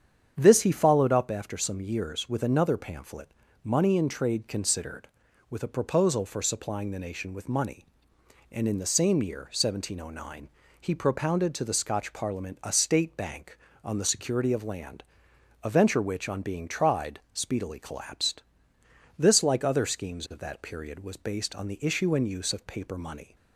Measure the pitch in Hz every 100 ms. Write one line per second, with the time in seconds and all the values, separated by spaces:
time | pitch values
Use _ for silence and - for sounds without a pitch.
0 | _ _ _ - 160 226 196 - 156 151
1 | 131 127 - 104 - 92 - 98 95 113
2 | 80 76 - 120 120 135 170 113 - 78
3 | - 76 - _ _ _ 104 127 196 185
4 | 151 - 127 113 - 107 98 - 85 -
5 | - _ _ _ _ 117 123 - 117 165
6 | 190 120 95 104 - 113 - 104 104 95
7 | 87 85 95 95 - 131 113 - _ _
8 | _ _ _ - _ 113 110 101 90 -
9 | 180 180 95 71 67 - 117 98 - 90
10 | 80 78 73 76 73 _ _ _ - 156
11 | 143 131 156 175 180 143 113 110 - 104
12 | - - 107 95 92 - - - - 160
13 | 160 - 90 76 - - - _ - 104
14 | 98 - - 120 123 120 107 92 71 65
15 | - _ _ _ _ _ 110 147 208 123
16 | 98 92 - 95 98 90 85 - 160 98
17 | 76 73 _ - - 123 87 73 - 67
18 | - - - - _ _ _ _ _ -
19 | - - 165 214 151 131 139 135 107 -
20 | 95 87 - 73 71 71 - 82 76 71
21 | 98 92 110 104 - - 101 98 156 -
22 | 185 151 117 92 90 101 - 107 92 90
23 | 82 76 - _ _